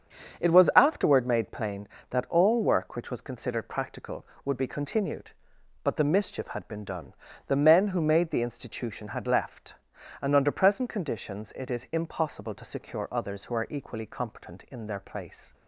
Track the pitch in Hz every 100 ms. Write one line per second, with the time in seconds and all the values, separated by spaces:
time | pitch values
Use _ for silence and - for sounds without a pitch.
0 | _ - - - 170 170 170 - 277 -
1 | 156 135 123 120 107 - 110 101 101 -
2 | - 123 - 170 196 240 160 98 - -
3 | - 120 - 123 135 113 - - 131 -
4 | - 82 - - - 131 131 - 147 220
5 | 185 104 - - - - - - 143 139
6 | 143 180 202 - - 104 - 107 101 90
7 | 69 - - - - 139 151 170 208 180
8 | 156 156 170 131 120 - 120 - 117 -
9 | 104 117 113 120 87 - - - _ -
10 | - - 139 143 139 - 190 208 247 208
11 | 143 113 - 101 107 - 131 120 - 165
12 | 170 - 156 - 110 101 - 135 - 117
13 | 104 120 104 101 - 117 110 147 - 113
14 | 110 - 117 - - 87 - 127 107 98
15 | - 104 87 - - _